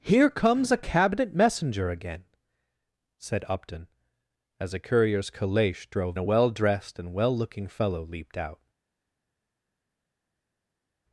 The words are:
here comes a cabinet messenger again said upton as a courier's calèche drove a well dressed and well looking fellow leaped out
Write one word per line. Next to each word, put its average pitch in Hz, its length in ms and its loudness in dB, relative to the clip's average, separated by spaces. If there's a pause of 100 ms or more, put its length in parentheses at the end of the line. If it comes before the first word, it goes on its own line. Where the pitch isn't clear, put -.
here 262 280 6
comes 247 400 2
a 240 60 4
cabinet 196 580 0
messenger 131 560 2
again 85 320 -8 (960)
said - 280 -4
upton 90 400 -8 (720)
as 95 140 -6
a 92 60 -6
courier's 110 500 2
calèche 98 640 0
drove 90 280 -2
a 92 60 -2
well 113 280 2
dressed 104 480 -2
and 87 160 -10
well 117 240 0
looking 104 300 -6
fellow 92 340 -2
leaped 82 340 -12
out 78 280 -8 (2500)